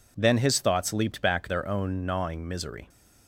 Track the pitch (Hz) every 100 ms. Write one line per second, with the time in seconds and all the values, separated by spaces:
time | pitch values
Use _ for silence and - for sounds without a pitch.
0 | _ - 110 120 135 123 107 90 - 107
1 | 110 - 92 87 - 87 - 101 95 92
2 | 90 92 87 82 82 87 82 55 - _
3 | _ _